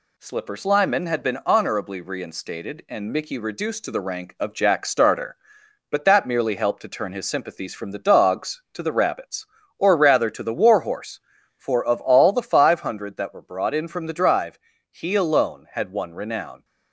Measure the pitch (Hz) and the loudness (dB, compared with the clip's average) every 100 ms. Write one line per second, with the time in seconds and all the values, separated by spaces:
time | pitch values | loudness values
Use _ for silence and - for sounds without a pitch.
0 | _ _ - 120 - 104 190 202 180 127 | _ _ -8 -8 -6 -8 0 2 2 -2
1 | 175 156 127 127 - 214 190 104 98 95 | -2 -2 -2 -4 0 2 2 -2 -4 -10
2 | 85 92 87 - - 85 95 147 _ 117 | -8 -8 -8 -10 -10 -8 -8 -12 _ -10
3 | 101 143 151 131 110 104 214 - - 107 | -6 -6 -6 -8 -6 -6 -8 -8 -6 -6
4 | 95 90 90 _ 104 - 104 95 - - | -4 -8 -10 _ -8 0 0 0 -4 2
5 | 113 82 60 - _ - _ _ _ 147 | 4 2 -4 -12 _ -20 _ _ _ -2
6 | 190 202 123 120 113 98 104 - 101 - | 4 2 2 0 0 0 -2 -2 -12 -8
7 | 98 95 - 139 110 - 92 - 101 101 | -8 -6 -6 -6 -8 -12 -12 -10 -10 -4
8 | - 180 98 95 - - _ - 156 113 | 4 6 6 2 -6 -16 _ 0 2 4
9 | 90 73 - - - _ _ _ 196 160 | 0 -2 -12 -14 -14 _ _ _ 4 6
10 | 147 131 113 - 107 123 226 208 123 85 | 6 6 2 -4 -6 2 4 4 2 -8
11 | - - _ _ _ _ - 120 120 120 | -8 -20 _ _ _ _ -2 -2 0 -2
12 | - 127 165 220 - 156 147 170 139 107 | 4 6 6 2 2 4 4 2 -4 -8
13 | 104 104 98 92 82 92 101 147 165 180 | -10 -6 -8 -8 _ -4 -2 -2 -6 -8
14 | 160 160 180 113 85 _ _ _ _ - | -8 0 2 2 -2 _ _ _ _ -12
15 | 170 202 165 151 98 71 76 - 98 98 | -4 -2 2 2 0 -4 -12 -8 -6 -6
16 | 87 85 107 110 76 64 _ _ _ | -6 -8 -8 -6 -8 -16 _ _ _